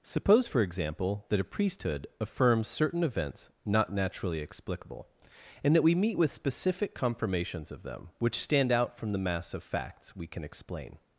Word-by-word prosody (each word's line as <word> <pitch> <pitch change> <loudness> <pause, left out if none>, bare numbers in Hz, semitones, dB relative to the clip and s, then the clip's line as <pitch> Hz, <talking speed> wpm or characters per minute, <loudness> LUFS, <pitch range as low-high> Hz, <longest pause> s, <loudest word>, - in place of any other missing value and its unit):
Suppose, 230 +5 +5
for 125 - +2
example, 95 +2 -2
that 105 - +2
a - - +1
priesthood 180 - -2
affirms 115 -3 +3
certain 170 +3 0
events 80 - -3
not 105 0 +2
naturally 95 -3 -2
explicable, 75 - -9 0.6
and 145 +3 +5
that 165 - +6
we 165 - +7
meet 205 +6 +1
with 160 -5 +3
specific 185 +8 -1
confirmations 95 - -2
of - - -12
them 90 - -11
which 120 0 +1
stand 135 -4 +3
out 120 0 +2
from 110 -2 -4
the 100 - -1
mass 90 -3 -2
of - - -6
facts - - -7
we 85 - -8
can 85 0 -9
explain. 75 - -9
110 Hz, 170 wpm, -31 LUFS, -, 0.6 s, we